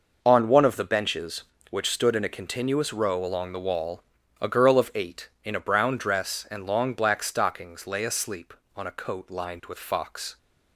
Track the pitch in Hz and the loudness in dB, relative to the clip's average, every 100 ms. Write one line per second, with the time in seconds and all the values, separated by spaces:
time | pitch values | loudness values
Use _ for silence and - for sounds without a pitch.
0 | _ _ 120 123 110 135 139 - 95 107 | _ _ 6 6 8 6 6 2 0 0
1 | 104 80 82 - - _ _ 98 - - | 0 -4 -8 -10 -14 _ _ -4 -4 2
2 | 120 113 101 - 92 123 131 139 147 110 | 2 2 -4 -6 -10 -4 -2 -2 -2 -2
3 | 104 90 92 92 90 92 92 87 82 87 | 0 0 -2 -4 -4 -4 -2 -2 -4 -8
4 | _ _ _ _ 107 123 131 131 120 110 | _ _ _ _ -2 4 6 6 2 -4
5 | 87 - - _ 107 104 92 101 120 127 | -8 -10 -20 _ -8 -6 0 2 2 -2
6 | 104 95 92 - - 104 95 107 127 113 | -2 -2 -2 -10 -8 -10 -2 0 0 0
7 | 107 104 - - 98 - 87 85 - 98 | 0 2 -2 0 -2 -2 -16 -14 -6 -4
8 | 117 - - 92 - - _ - 92 - | -2 -4 -6 -8 -12 -20 _ -10 -10 -8
9 | - 95 - 90 90 87 - 92 - 90 | -6 -8 -8 -6 -6 -8 -12 -14 -4 -4
10 | 78 - - - _ _ _ | -4 -10 -12 -12 _ _ _